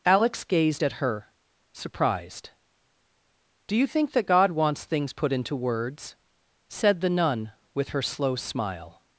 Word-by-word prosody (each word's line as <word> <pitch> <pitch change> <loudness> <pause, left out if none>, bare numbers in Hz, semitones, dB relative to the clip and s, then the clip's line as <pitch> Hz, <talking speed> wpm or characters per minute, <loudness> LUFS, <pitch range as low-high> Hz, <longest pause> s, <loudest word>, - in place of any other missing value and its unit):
Alex 200 +6 +5
gazed 160 -4 +2
at 145 -3 +1
her, 110 -6 -4 0.4
surprised. - - -3 1.2
"Do 205 - -2
you 260 +5 +4
think 305 0 0
that 240 -7 +1
God 185 +1 +6
wants 155 -3 0
things 145 -5 -2
put 145 -2 -2
into 130 +2 -2
words?" 125 +1 -4 0.5
said 205 -6 +2
the 185 0 +1
nun 140 -12 0 0.2
with 140 0 -2
her 140 - -2
slow 135 0 -1
smile. 90 -8 -6
150 Hz, 145 wpm, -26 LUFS, 125-185 Hz, 1.2 s, God